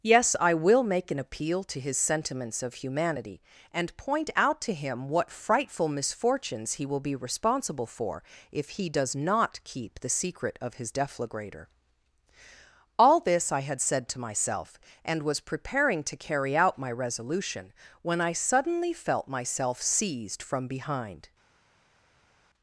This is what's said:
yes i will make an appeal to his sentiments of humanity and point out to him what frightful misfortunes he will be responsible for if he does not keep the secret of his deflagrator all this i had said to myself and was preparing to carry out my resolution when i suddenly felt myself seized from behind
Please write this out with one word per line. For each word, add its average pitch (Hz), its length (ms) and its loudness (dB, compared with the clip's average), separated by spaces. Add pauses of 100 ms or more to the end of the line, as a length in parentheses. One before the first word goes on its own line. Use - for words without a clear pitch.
yes 226 360 8
i 170 160 6
will 190 260 8
make 185 300 0
an 143 80 0
appeal 160 460 -4
to - 140 -8
his 135 180 -2
sentiments 131 640 0
of 120 120 -6
humanity 135 640 -4 (320)
and 170 260 -4
point 294 380 -2
out 269 260 4
to 220 120 -4
him 135 360 -6
what 165 200 2
frightful 214 580 0
misfortunes 143 880 -2
he 139 140 -4
will 139 120 -2
be 139 160 -2
responsible 143 680 -2
for 95 380 -6 (280)
if - 180 -4
he 180 200 -4
does 143 260 0
not 180 480 0
keep - 360 -10
the 127 100 -8
secret - 500 -4
of 123 160 -8
his 117 160 -8
deflagrator 107 760 -6 (1300)
all 285 220 10
this 175 320 2
i 143 100 0
had 139 200 -4
said 135 300 0
to 123 100 -8
myself 107 580 -4 (280)
and 160 180 -2
was 147 160 0
preparing 226 640 0
to - 140 -8
carry 139 380 0
out 180 220 6
my 131 140 -4
resolution 120 800 -4 (300)
when 170 180 0
i 170 140 2
suddenly 339 600 0
felt - 340 -2
myself 127 540 -2
seized 127 600 -2
from 131 260 -4
behind 127 640 -6 (1300)